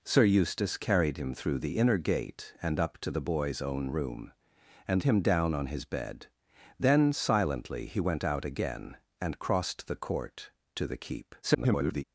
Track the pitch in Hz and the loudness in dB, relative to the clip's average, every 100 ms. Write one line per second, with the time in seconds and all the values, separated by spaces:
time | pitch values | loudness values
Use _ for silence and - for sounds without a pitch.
0 | - 143 107 98 87 - 101 - - 95 | 4 6 6 6 4 0 -4 -4 0 2
1 | 78 73 65 - - 69 76 95 123 101 | 2 0 -6 -4 -2 -2 -2 2 2 2
2 | 78 78 53 - - - 85 78 82 - | 0 -2 -4 -12 -20 -6 -2 0 -2 -2
3 | - 76 71 80 73 67 69 67 67 78 | -4 -4 -2 -2 -2 -2 -4 -2 -2 -2
4 | 67 58 55 _ _ _ _ - - 98 | -4 -6 -12 _ _ _ _ -16 -2 0
5 | 135 107 95 85 82 76 67 71 - 69 | 4 2 4 2 2 0 -2 -6 -6 -6
6 | 57 53 - _ _ _ - - 127 147 | -6 -12 -18 _ _ _ -20 0 4 6
7 | 147 139 - 110 87 65 - 64 57 107 | 4 2 2 2 2 0 -4 -8 -4 -2
8 | 87 78 80 73 76 69 76 57 50 - | 0 0 0 -2 -4 -4 -4 -4 -10 -16
9 | _ _ 87 76 - 95 90 - - 76 | _ _ -6 -4 0 0 0 -8 -8 -8
10 | - 82 58 - - _ _ - 67 62 | -4 -4 -4 -12 -18 _ _ -6 -6 -6
11 | - 57 - - - - 123 71 76 139 | -6 -10 -10 -12 0 2 4 2 0 -2
12 | 139 | -6